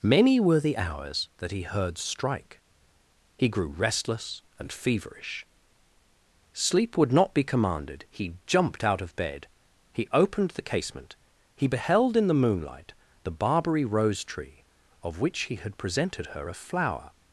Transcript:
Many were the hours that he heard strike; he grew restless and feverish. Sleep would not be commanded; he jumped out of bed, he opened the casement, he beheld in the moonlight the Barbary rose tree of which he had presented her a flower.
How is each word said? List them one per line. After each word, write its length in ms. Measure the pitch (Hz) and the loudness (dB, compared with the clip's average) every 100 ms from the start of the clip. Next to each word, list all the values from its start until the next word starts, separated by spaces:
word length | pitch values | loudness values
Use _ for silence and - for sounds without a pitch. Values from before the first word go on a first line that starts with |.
Many 360 | 101 151 254 262 | 6 6 8 6
were 200 | 190 156 | 6 4
the 180 | 151 107 | 2 0
hours 520 | 90 73 71 71 - _ | -4 -6 -8 -8 -8 _
that 140 | 90 | -6
he 100 | 98 | -6
heard 380 | 85 101 92 82 | -4 -2 -2 -4
strike; 640 | - - 135 123 - - _ _ _ _ _ _ _ - | -8 -4 -4 -4 -8 -20 _ _ _ _ _ _ _ 0
he 100 | 123 | 0
grew 200 | 101 80 | 2 -4
restless 760 | 73 110 - - 113 - - _ - | 0 0 0 -4 -6 -6 -14 _ -14
and 140 | - | -14
feverish. 760 | - 131 113 - - - - - _ _ _ _ _ _ _ _ _ _ | -4 -2 -2 -4 -14 -12 -12 -14 _ _ _ _ _ _ _ _ _ _
Sleep 440 | - - 180 226 - | -4 0 2 2 2
would 140 | 143 | 4
not 240 | 139 190 | 4 4
be 80 | 156 | 2
commanded; 640 | 135 127 98 80 71 69 - | 0 2 2 0 -8 -14 -16
he 260 | - 95 85 - | -10 -10 -10 0
jumped 360 | 185 180 - | 2 2 0
out 180 | 107 95 | 0 0
of 140 | 92 | -4
bed, 320 | - 82 71 - _ _ _ _ | -4 -6 -6 -16 _ _ _ _
he 160 | - 107 | -6 0
opened 400 | 135 190 - 190 | 2 2 0 -2
the 120 | - | -4
casement, 540 | - 92 - 65 67 - _ _ _ | -4 -4 -4 -12 -16 -20 _ _ _
he 120 | _ 135 | _ -2
beheld 500 | 127 - 190 254 226 | 0 2 4 4 4
in 100 | 202 | 4
the 60 | |
moonlight 600 | 151 123 95 73 65 - - _ _ | 4 4 2 -2 -12 -18 -20 _ _
the 80 | - | -10
Barbary 540 | 80 107 160 165 156 | -2 2 2 2 0
rose 380 | 123 107 107 98 | 2 2 2 0
tree 400 | - - 67 - _ _ _ _ | -8 -12 -12 -18 _ _ _ _
of 160 | 87 80 | -8 -2
which 220 | 110 - | -2 -2
he 140 | - 107 | -6 -6
had 200 | 107 - | -8 -8
presented 500 | 98 110 180 - - | -4 -2 -2 -4 -10
her 220 | 82 78 | -8 -10
a 80 | |
flower. 560 | - - 180 147 73 - _ _ | -10 -6 -2 -2 -4 -10 _ _